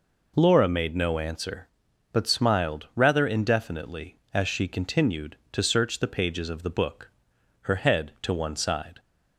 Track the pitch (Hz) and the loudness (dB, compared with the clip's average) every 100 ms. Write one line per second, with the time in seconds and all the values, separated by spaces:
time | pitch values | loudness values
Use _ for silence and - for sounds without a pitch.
0 | _ _ _ - 175 175 95 87 82 87 | _ _ _ 2 6 6 6 2 0 0
1 | 85 80 80 82 - - - _ _ _ | 0 0 -4 -6 -8 -10 -14 _ _ _
2 | _ 113 - - 120 101 82 78 - - | _ -2 0 2 4 2 0 -6 -10 2
3 | 131 147 135 110 107 113 - 80 60 82 | 4 4 0 0 2 0 0 -10 -8 -12
4 | 80 _ _ 98 98 - 92 - 92 - | -14 _ _ -2 -2 -2 -2 -2 -2 0
5 | 143 80 76 - _ - 98 117 117 - | 0 0 -8 -14 _ -4 0 0 0 -2
6 | 110 - 90 85 82 80 87 82 76 - | -4 -2 -2 -2 -6 -6 -4 -2 -2 -4
7 | - _ _ _ _ _ - 95 143 90 | -20 _ _ _ _ _ -4 0 2 2
8 | 76 _ - 85 80 76 - 78 78 - | -2 _ -4 -2 -4 -4 -4 -4 -6 -18
9 | _ _ _ | _ _ _